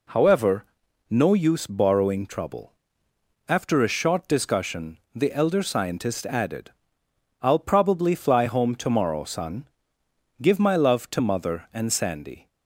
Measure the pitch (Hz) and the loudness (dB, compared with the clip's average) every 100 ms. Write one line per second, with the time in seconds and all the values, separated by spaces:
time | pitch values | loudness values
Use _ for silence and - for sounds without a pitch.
0 | _ 113 170 180 107 98 _ _ _ _ | _ 2 4 6 2 0 _ _ _ _
1 | _ 113 160 202 160 160 - 101 98 98 | _ 2 4 4 2 0 -4 2 4 4
2 | 98 98 101 - 80 60 50 _ _ _ | 2 -2 -6 -8 -10 -12 -16 _ _ _
3 | _ _ _ _ - 175 - 151 113 - | _ _ _ _ -4 -4 0 2 2 0
4 | 165 180 - 143 - 101 90 87 80 80 | 0 0 0 -2 0 -2 -2 -10 -12 -14
5 | _ 117 139 139 160 196 185 113 92 87 | _ -4 -4 0 -2 -2 -2 -4 -4 -4
6 | 120 - - 123 95 69 - _ _ _ | -6 -8 -6 -4 -4 -8 -16 _ _ _
7 | _ _ _ _ 127 156 - 196 196 180 | _ _ _ _ 0 0 4 2 2 0
8 | 175 180 - 123 120 123 120 120 135 117 | 0 0 2 2 2 0 -2 -2 -2 0
9 | 87 78 73 - 82 101 - _ _ _ | 0 -4 -6 -8 -8 -10 -14 _ _ _
10 | _ _ _ _ 143 202 202 185 139 123 | _ _ _ _ 0 2 2 2 2 2
11 | - - 113 95 85 82 - 113 113 - | -2 -2 -2 -2 -4 -6 -8 -6 -4 -2
12 | 95 76 71 62 _ _ | -4 -6 -12 -16 _ _